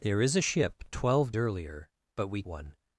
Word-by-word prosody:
There 105 0 +1
is 130 +6 +4
a 190 - +5
ship 160 -3 +1
twelve 130 -1 +2
earlier 85 -9 -4 0.3
(but 100 - -2
we 100 0 -5
one.) 75 -3 -12
105 Hz, 180 wpm, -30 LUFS, 85-130 Hz, 0.3 s, a